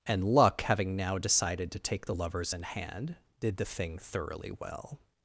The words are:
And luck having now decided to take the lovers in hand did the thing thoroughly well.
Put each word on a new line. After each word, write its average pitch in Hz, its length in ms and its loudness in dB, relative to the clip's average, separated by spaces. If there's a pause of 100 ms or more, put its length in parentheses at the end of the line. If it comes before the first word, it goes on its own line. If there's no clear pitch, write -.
And 95 180 2
luck 113 380 6
having 98 340 2
now 95 240 0
decided 90 520 2
to 98 80 -8
take - 280 -4
the 101 80 -2
lovers 87 420 -2
in 90 120 -6
hand 113 520 -6 (240)
did 110 180 0
the - 80 -2
thing 82 320 -4
thoroughly - 640 -6
well. - 400 -10 (240)